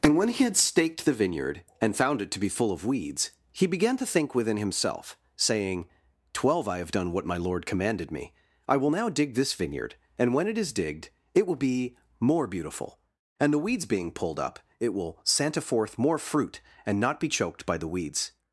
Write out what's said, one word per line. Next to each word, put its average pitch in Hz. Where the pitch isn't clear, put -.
And 151
when 208
he 240
had 226
staked -
the 147
vineyard, 87
and 107
found 135
it 98
to -
be 98
full 113
of 85
weeds, 104
he -
began 196
to 254
think 151
within 110
himself, 98
saying: 95
twelve 143
I 90
have 87
done 90
what 90
my 87
lord 90
commanded 92
me, 73
I 135
will 139
now 208
dig 147
this -
vineyard, 71
and 123
when 156
it 220
is 185
digged, 78
it 185
will 160
be 127
more 139
beautiful; -
and 147
the 147
weeds 190
being 90
pulled 80
up, 67
it 113
will 90
santa -
forth 113
more 147
fruit -
and 104
not 131
be 160
choked -
by 87
the 80
weeds. 80